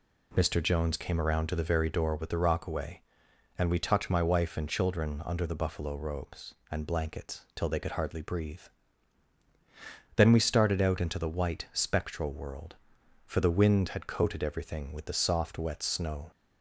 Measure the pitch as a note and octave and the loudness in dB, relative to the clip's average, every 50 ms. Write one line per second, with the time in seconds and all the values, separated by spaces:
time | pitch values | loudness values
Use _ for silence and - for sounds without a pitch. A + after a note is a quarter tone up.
0 | _ _ _ _ _ _ - F#2+ F2 - - F2 E2 - F2+ E2 E2 E2 D#2+ - | _ _ _ _ _ _ 2 2 2 4 2 0 2 2 2 2 2 2 0 -2
1 | - - E2+ D#2+ D#2 D#2 D#2 D#2+ E2 D#2+ E2+ E2 D#2+ E2 E2+ D#2+ D#2+ D#2+ - F2 | -2 -2 0 0 2 2 2 2 0 0 0 -2 0 2 2 2 2 2 0 0
2 | D#2+ D#2 D#2 D#2 E2 - - E2 F2 E2+ D#2+ D#2 - - D#2+ D2 - - E2+ - | 0 0 0 -2 -4 -4 -2 2 2 2 2 0 -2 -4 -6 -6 -6 -6 -12 -16
3 | _ _ _ _ _ _ _ _ _ _ _ - F2+ F2 F2 E2+ - - G#2+ G2+ | _ _ _ _ _ _ _ _ _ _ _ -2 0 2 2 0 2 2 0 0
4 | - - F#2+ F2 E2+ E2 F2 F2 E2+ - - - D#2 D2+ - - F#2 F#2 F2+ E2+ | 2 0 0 2 4 4 4 2 2 0 -2 -6 -4 -4 0 0 0 0 0 -2
5 | D#2 D2+ D2 D2 - - F2 E2+ F2 D#2 D#2+ D#2 E2 D#2 - - D2 D2 C#2+ C#2+ | -4 -4 -4 -6 -4 -4 -2 -2 -2 -2 -2 -2 -4 -4 -4 -6 -6 -6 -6 -4
6 | D2+ D2+ D2 C#2 - _ - - - - - _ _ _ D#2 D#2 D2+ D#2+ E2+ E2 | -6 -6 -6 -6 -8 _ -16 -18 -18 -18 -20 _ _ _ -6 -6 -2 -2 -2 -2
7 | D#2+ D2+ - - - - - - - _ _ - E2+ D#2 D#2 D2+ - D#2+ - - | -2 -4 -6 -10 -10 -10 -14 -14 -16 _ _ -4 -2 0 0 -2 -2 -4 -2 -2
8 | D#2+ D2+ - E2 D#2 - F2+ E2+ D#2 D2+ D#2 - - - _ _ _ _ _ _ | -4 -4 -4 -8 -6 -4 -4 -4 -4 -6 -8 -12 -16 -20 _ _ _ _ _ _
9 | _ _ _ _ _ _ _ _ _ _ _ _ _ _ _ - - - - - | _ _ _ _ _ _ _ _ _ _ _ _ _ _ _ -18 -18 -18 -18 -18
10 | _ _ - - G#2 A2+ A#2 A2+ - - - A#2 G#2+ G2+ G2+ F#2 F#2+ F#2+ F#2 - | _ _ 4 6 8 8 8 6 6 4 4 4 4 4 4 4 4 2 4 2
11 | F2+ E2 - F#2 E2 D#2+ E2 F2+ F2+ F2 E2 - - - - - - - - F#2 | 0 -2 -2 -2 -4 -2 0 0 0 0 -2 -6 -10 -8 -4 -4 -2 0 0 0
12 | - - - - D#2+ D2 C#2 D2 D2 C#2 C2+ C#2+ D#2 E2+ - - _ _ _ _ | 0 -2 -6 -4 -4 -4 -4 -6 -8 -8 -8 -10 -12 -14 -16 -20 _ _ _ _
13 | _ _ _ - _ - - A2 E2+ F2 E2 F#2+ G#2 G#2 G#2 G2 F#2 - - - | _ _ _ -20 _ -4 -2 2 2 4 6 6 6 6 6 4 2 0 -2 -8
14 | - - - - F2 E2+ - D#2 D#2 D2+ - E2 D#2 - D#2+ D#2 C#2+ C#2 D2+ D2 | -8 -8 0 0 0 0 2 -2 -4 -2 -2 -6 -8 -6 -6 -6 -6 -6 -8 -8
15 | - - D#2 - - - F2 E2+ D#2+ - - - D#2+ D#2+ D2 - - - - - | -8 -4 -2 0 0 2 2 0 0 -2 -4 -6 -4 -4 -4 -4 -4 -4 -2 -2
16 | F2 D#2 D2+ D2 D2 E2 _ _ _ _ _ _ | -2 -4 -4 -6 -10 -14 _ _ _ _ _ _